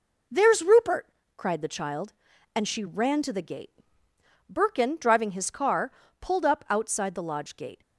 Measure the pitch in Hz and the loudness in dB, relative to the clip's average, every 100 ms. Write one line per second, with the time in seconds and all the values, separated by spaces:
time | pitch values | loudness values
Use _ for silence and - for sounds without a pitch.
0 | _ _ _ 254 440 440 330 453 - - | _ _ _ 4 6 6 6 6 6 -4
1 | _ _ _ - 202 165 147 - 151 147 | _ _ _ -6 -4 -2 -4 -6 -6 -6
2 | 208 _ _ _ _ 220 208 - 190 165 | -8 _ _ _ _ -6 -6 -6 -8 -2
3 | 247 294 285 190 156 135 - _ _ _ | 0 0 -2 -6 -6 -12 -12 _ _ _
4 | _ _ _ _ _ 240 415 - 240 320 | _ _ _ _ _ -2 0 2 -2 0
5 | 240 220 220 190 - - 277 175 247 _ | 2 2 2 -6 -8 -4 -2 -2 -4 _
6 | _ _ - 370 302 - - 208 220 - | _ _ -4 0 2 0 -2 -4 -2 -4
7 | 196 185 170 147 147 - 127 90 _ | -4 -6 -6 -6 -8 -12 -14 -14 _